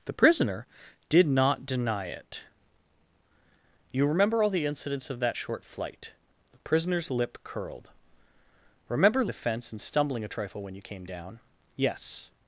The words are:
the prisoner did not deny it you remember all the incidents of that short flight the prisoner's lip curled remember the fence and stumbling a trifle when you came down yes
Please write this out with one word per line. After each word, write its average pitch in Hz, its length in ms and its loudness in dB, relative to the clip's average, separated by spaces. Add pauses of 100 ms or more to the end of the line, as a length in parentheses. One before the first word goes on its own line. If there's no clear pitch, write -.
the - 80 -6
prisoner 127 540 4 (420)
did 170 180 6
not 135 380 2
deny 120 420 -2
it - 360 -12 (1500)
you 135 140 2
remember 202 360 2
all 214 80 4
the 180 160 0
incidents 143 440 -4
of 123 100 -6
that 120 180 0
short - 280 -6
flight - 500 -10 (380)
the - 80 -20
prisoner's 170 520 0
lip 120 320 -2
curled 85 460 -10 (960)
remember 208 380 4
the - 60 -2
fence 117 400 -4
and 110 80 -8
stumbling 139 440 0
a 104 40 -6
trifle 104 340 -6
when 95 120 -8
you 95 80 -12
came 95 220 -12
down 90 360 -10 (360)
yes - 540 -2 (180)